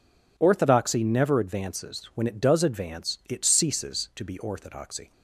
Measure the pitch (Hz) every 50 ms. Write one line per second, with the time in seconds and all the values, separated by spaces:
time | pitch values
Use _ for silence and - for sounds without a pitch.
0 | _ _ _ _ _ _ _ _ 156 180 202 - 165 135 131 120 - - - 120
1 | 110 110 113 123 143 143 147 123 101 92 101 101 95 92 - - - - - -
2 | - - _ - 113 117 104 107 113 131 156 165 175 156 113 101 92 82 80 85
3 | 85 - - _ _ - 123 - - - - - 175 151 - - - 71 67 -
4 | - - _ - 107 92 92 - - 107 98 - - - - 69 69 _ - -
5 | - _ _ _